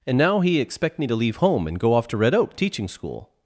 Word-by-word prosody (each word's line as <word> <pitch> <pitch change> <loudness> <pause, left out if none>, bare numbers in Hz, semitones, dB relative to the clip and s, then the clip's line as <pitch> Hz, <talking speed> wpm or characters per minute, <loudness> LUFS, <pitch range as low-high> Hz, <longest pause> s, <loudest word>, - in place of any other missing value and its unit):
And 130 -1 +1
now 180 +8 +4
he 180 -4 +2
expect 160 +6 -4
me 145 - -2
to 115 - -1
leave 115 -1 -2
home 175 - +1
and 85 +3 -7
go 115 +3 +2
off 120 0 +2
to 115 - -4
Red 110 +3 +2
Oak - - +1
teaching 185 - -3
school! 95 - -12
125 Hz, 280 wpm, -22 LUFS, 115-170 Hz, -, now